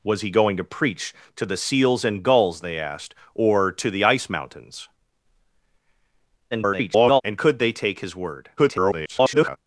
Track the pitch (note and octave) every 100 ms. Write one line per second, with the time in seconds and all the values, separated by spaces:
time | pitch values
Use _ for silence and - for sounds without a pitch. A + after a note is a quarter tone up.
0 | G#2 G#2 G#2 G#2 G#2+ F#2+ F2+ - D3 F2+
1 | - - _ - G2 F#2+ - C3+ C3 B2
2 | A2+ G2+ F#2 B2+ F#2+ D#2+ F2 D#2+ D2+ D2
3 | - _ - - A2 G#2 F#2+ - A#2 F#2+
4 | G#2 B2+ - E2+ C2 C#2 A1+ - - _
5 | _ _ _ _ _ _ _ _ _ _
6 | _ _ _ _ _ A2+ G2+ G2 G#2+ G#2+
7 | B2 C3+ G#2 G2 D#3 C3 A#2 A2+ G#2+ F#2
8 | F2+ F2+ F2 C#2 - - C#3+ - F#2+ E2+
9 | D#2 - C3 C#3+ D#3 C#2